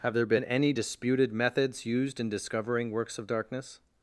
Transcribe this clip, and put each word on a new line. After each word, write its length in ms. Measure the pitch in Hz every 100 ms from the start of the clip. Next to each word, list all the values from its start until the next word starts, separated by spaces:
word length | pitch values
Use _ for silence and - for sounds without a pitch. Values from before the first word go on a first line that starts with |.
Have 140 | 123
there 100 | 117
been 180 | 110 113
any 280 | - 127 147
disputed 600 | 127 107 - 123 127 127
Methods 520 | 110 123 139 135 123
used 360 | 117 120 135 131
in 80 | 113
discovering 600 | 101 - 113 107 120 120
Works 300 | 110 110 -
of 80 | 107
Darkness? 540 | 113 107 131 - - _ _